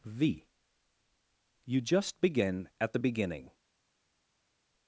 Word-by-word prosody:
V. 120 Hz, +8 st, -1 dB, 1.2 s
You 130 Hz, +1 st, +1 dB
just 180 Hz, -, +1 dB
begin 95 Hz, -, +2 dB
at 110 Hz, +1 st, -1 dB
the -, -, +1 dB
beginning. 105 Hz, -, -1 dB
115 Hz, 85 wpm, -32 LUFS, 95-135 Hz, 1.2 s, begin